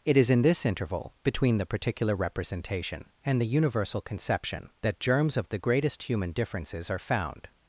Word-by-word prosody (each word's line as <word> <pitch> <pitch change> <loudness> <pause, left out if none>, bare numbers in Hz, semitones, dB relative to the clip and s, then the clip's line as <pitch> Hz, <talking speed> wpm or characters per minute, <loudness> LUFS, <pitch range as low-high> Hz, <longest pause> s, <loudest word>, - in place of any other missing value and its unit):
It 150 -2 +4
is 130 -1 +7
in 120 -2 +6
this 160 +1 +5
interval 100 -8 -3
between 120 -5 +3
the 95 - -1
particular 110 0 -1
representation 95 0 -4 0.2
and 130 -3 +2
the - - +2
universal 125 -5 +1
conception - - -3
that - - -2
germs 140 +3 +3
of 110 -9 -2
the 105 - -3
greatest 130 +8 +1
human 100 -8 -2
differences 85 -6 -4
are - - -1
found. - - -3
115 Hz, 170 wpm, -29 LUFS, 95-130 Hz, 0.2 s, is